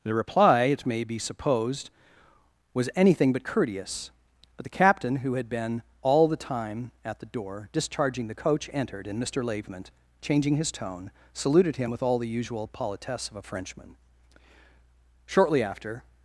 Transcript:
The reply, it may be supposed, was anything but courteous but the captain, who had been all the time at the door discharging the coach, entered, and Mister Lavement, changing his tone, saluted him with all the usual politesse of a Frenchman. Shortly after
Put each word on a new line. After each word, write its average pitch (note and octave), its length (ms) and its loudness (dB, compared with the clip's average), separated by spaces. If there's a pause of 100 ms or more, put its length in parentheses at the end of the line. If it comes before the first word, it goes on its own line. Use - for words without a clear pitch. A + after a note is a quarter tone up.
The A2 120 -2
reply, B2+ 480 6
it C3+ 220 2
may A#2 180 0
be A2+ 160 -6
supposed, B2+ 720 -2 (800)
was B2 220 0
anything E3 380 6
but - 120 -4
courteous G2+ 680 -4 (440)
but - 100 -14
the - 140 -12
captain, F#3 380 4
who B2+ 180 -2
had B2 140 -4
been A#2 340 -2 (200)
all D3+ 240 6
the D#3 80 0
time A2+ 560 -6 (140)
at G#2+ 160 -8
the A#2+ 60 -12
door G2+ 440 -10
discharging C3 560 -2
the G#2+ 80 -8
coach, - 400 -2
entered, G#2 340 -6
and G#2 120 -4
Mister B2 260 -4
Lavement, G#2 460 -8 (280)
changing D3 380 2
his D#3+ 140 -2
tone, F#2 400 -10 (200)
saluted D#3+ 460 4
him A#2+ 140 -4
with A#2+ 120 -6
all B2 160 2
the A#2 100 -4
usual A2+ 380 -6
politesse A2+ 640 -8
of A2 60 -14
a G2 60 -10
Frenchman. - 540 -12 (1300)
Shortly D#3 380 4
after G#2+ 420 -8 (180)